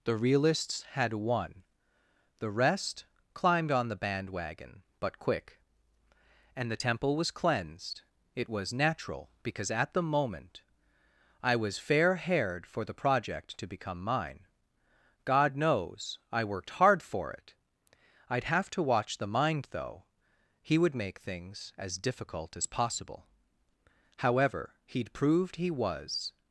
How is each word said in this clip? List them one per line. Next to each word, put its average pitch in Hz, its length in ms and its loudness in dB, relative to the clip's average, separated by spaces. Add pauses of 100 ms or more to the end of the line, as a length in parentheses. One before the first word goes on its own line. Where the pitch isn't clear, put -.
The 117 120 0
realists 139 640 4 (120)
had 117 200 0
won; 107 500 -2 (760)
the 113 100 -2
rest 131 560 2 (300)
climbed 170 360 4
on 123 160 4
the 110 80 -2
bandwagon 92 840 -6 (180)
but - 200 -4
quick; - 420 -4 (920)
and 120 160 -4
the 110 120 -4
temple 139 360 2
was 170 140 0
cleansed. 90 720 -2 (300)
It 123 140 -2
was 101 240 -4
natural 120 580 -2 (140)
because 104 260 -6
at 113 240 -2
the 185 80 2
moment 143 640 -2 (800)
I 123 140 4
was 107 220 -2
fair 170 400 4
haired 117 500 0
for 110 180 -6
the 107 80 -8
project 113 640 -2
to 101 100 -10
become 90 320 -8
mine. 92 480 -4 (800)
God 135 320 4
knows, 143 600 -2 (120)
I 113 140 0
worked 101 320 -6
hard 185 240 8
for 82 300 -6
it. - 240 -16 (760)
I'd 123 160 -2
have 170 260 0
to 190 120 -2
watch 117 340 2
the 104 100 -6
Mind, 143 440 0
though; 65 340 -8 (560)
he 156 160 2
would 170 160 4
make 101 280 -4
things 92 540 -10
as 95 220 -8
difficult 92 580 -6
as 87 120 -6
possible. - 580 -4 (920)
However, 127 580 2 (100)
he'd - 300 -6
proved 165 400 2
he 175 160 -2
was 90 640 -4 (180)